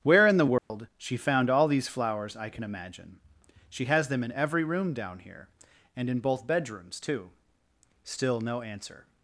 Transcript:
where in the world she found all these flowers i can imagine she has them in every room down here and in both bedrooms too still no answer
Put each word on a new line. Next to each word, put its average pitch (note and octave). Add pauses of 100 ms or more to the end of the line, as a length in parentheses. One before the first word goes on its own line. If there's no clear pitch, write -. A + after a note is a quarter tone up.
where F#3
in G3+
the D#3+
world A#2 (100)
she -
found C3
all D3
these C#3
flowers G#2+
i A2
can A#2
imagine F#2 (480)
she -
has D3+
them B2+
in A#2+
every D3+
room F3
down F#2
here - (460)
and B2
in B2
both B2+
bedrooms A2+
too G2+ (720)
still B2+
no A#2
answer G#2 (180)